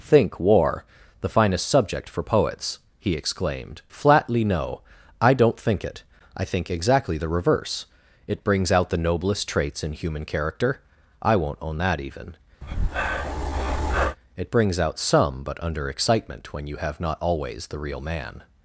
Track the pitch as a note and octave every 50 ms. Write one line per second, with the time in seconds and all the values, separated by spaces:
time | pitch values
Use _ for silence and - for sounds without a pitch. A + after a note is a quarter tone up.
0 | - - D3+ C#3+ G#2+ E2 - - E2+ F#2+ G#2+ F#2+ D#2+ C2+ - - - _ _ -
1 | - - _ _ - F#2+ - A2+ A2 G2+ F#2 F2 - - - C#3 A2+ - - C#2
2 | - - - F2+ E2 - A2+ G#2+ E2 B1 - - - - - - _ _ _ _
3 | - G2+ E2 D2 - - - - F#2 D#2+ C#2 C2 A#1 G1+ D2 - _ _ - -
4 | - C#3+ D3 D3 - - A#2+ A#2+ A2 G#2 F#2+ D#2+ C2+ B1+ B1 - _ - - -
5 | - - - _ A2+ A#2+ C#3 B2 A#2 A#2 - - - B2 G#2 E2+ - - - -
6 | - _ _ _ _ _ - - F#2 - - F#2 E2 - F2+ E2 E2+ A2+ C3 C#3
7 | - - E2 D2+ D#2 D#2 E2 F2+ G2 D3+ D3 - - - - - - _ _ _
8 | _ _ _ _ _ - G#2 - _ G#2+ G2+ F#2+ F#2+ E2+ G2 F2+ F2+ - - E2+
9 | E2 E2 E2+ E2 F2 F#2+ G2+ - - - - F#2+ D2 D2 - - - D#2 D2+ -
10 | - E2+ D2+ D2+ D#2 - - D#2 D2 D#2+ - _ A#2+ B2+ C#3 - _ _ _ _
11 | _ _ _ _ - G#2 A2+ F#2+ D#2 D2 C#2 _ - D#2+ D#2 D#2 F2 F#2+ E2+ D2
12 | C#2 C2+ - - - - - _ _ _ _ _ - - - - - - - -
13 | - - - - - - - - - - - - - - - - - - - -
14 | - F#2 - _ _ _ _ F#2+ F#2 - - A#2+ A2 G2 E2+ F2+ E2+ D#2 - -
15 | - - - D3+ G#2 C#2+ C2 C2+ C#2 C#2 D2 - - E2+ D#2 D2+ C#2+ C#2 C#2+ -
16 | - - A#2 A2 - - - - - - - D2+ D2 C#2+ D2 - E2 D2+ D2+ -
17 | F#2 D#2+ D#2 - E2 F2 E2+ D#2 C#2+ B1 A1+ - - - - D2 D2 D2 C#2 C2
18 | C#2 D#2+ E2+ D#2 C2 A1 - - - _ _ _